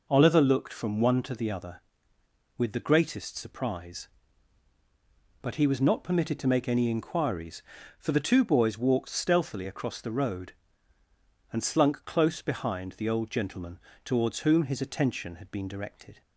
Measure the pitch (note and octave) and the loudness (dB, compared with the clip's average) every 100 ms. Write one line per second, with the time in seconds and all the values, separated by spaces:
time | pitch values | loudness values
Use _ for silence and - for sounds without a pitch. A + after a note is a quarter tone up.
0 | _ C#3 D#3+ D#3+ C3+ C3 - - G#2+ G#2 | _ 6 6 6 4 2 0 -8 -4 2
1 | A#2+ B2+ - A#2+ A2 F#2+ F2+ E2+ _ _ | 2 2 -2 -4 -4 -4 -10 -14 _ _
2 | _ _ _ _ _ - A#2+ A2 - D#3 | _ _ _ _ _ -4 -2 -2 2 2
3 | E3 G#2 - - - - B2 F2+ E2+ F2 | 2 -6 -10 -14 -16 -6 -6 -4 -10 -14
4 | - _ _ _ _ _ _ _ _ _ | -16 _ _ _ _ _ _ _ _ _
5 | _ _ _ _ A#2+ A2+ D3 B2+ C3+ A3 | _ _ _ _ -8 0 2 4 2 2
6 | - F3 D#3+ C#3+ C3 B2+ B2 B2 A#2+ A2+ | 0 -2 0 -2 0 0 2 0 2 -2
7 | - E3+ C#3+ F2 E2 - - - - _ | -4 -2 -2 -2 -8 -14 -20 -20 -20 _
8 | - C#3+ - B3+ B3+ C#3+ A2+ G#2+ B2+ C3 | -2 -2 2 2 4 4 4 2 2 2
9 | - - - F3 E3+ G2+ F#2 - A#2+ - | 0 -6 2 2 2 -6 -8 -6 -8 -6
10 | A#2 A#2 C3+ F2+ F2+ _ _ _ _ _ | -6 -2 -2 -2 -10 _ _ _ _ _
11 | _ _ _ _ _ A2+ - D#3 D3 D3 | _ _ _ _ _ -6 -2 2 2 2
12 | - - D#3+ - - - B2 F#2 F#2 - | -4 0 2 0 -6 -4 -4 -4 -6 -6
13 | A2 A2+ A2 A#2+ G2+ G2 F2 F2 - - | -2 -2 -2 -4 -4 -6 -10 -12 -20 -20
14 | - B2 A#2 - D3+ D#3+ C#3 C#3 C3+ - | -2 0 0 0 2 2 2 -4 -6 0
15 | C3+ - F2 E2+ F#2 G2+ G2 G2 G2+ _ | 0 0 -10 -12 -8 -6 -6 -6 -10 _
16 | - - _ | -20 -20 _